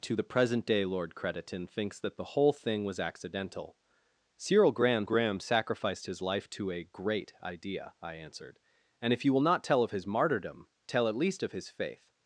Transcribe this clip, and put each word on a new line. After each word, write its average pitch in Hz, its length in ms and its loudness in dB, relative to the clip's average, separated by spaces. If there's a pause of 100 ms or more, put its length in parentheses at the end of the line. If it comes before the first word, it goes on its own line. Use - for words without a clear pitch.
To - 140 -2
the 104 100 0
present 120 420 2
day 104 200 2
Lord 92 280 -4
Crediton 90 540 -6
thinks 104 320 -6
that - 160 -6
the - 200 -10
whole 143 180 6
thing 107 320 -2
was 95 140 -4
accidental.' 87 760 -6 (640)
'Cyril 190 340 6
Graham 117 340 4
Graham 110 360 2
sacrificed 110 680 -2
his 92 160 -8
life 95 260 -2
to 95 220 -6
a 87 140 -6
great 98 580 -4
Idea,' 90 580 -8
I 82 140 -10
answered; 78 440 -16 (440)
'and 120 100 2
if 120 100 0
you 139 120 4
will 135 80 6
not 165 200 4
tell 135 200 4
of 110 80 0
his 92 160 -4
martyrdom, 104 600 -2 (180)
tell 120 200 2
at 107 100 0
least 185 260 -2
of 110 100 -4
his 92 160 -8
faith. - 460 -10 (120)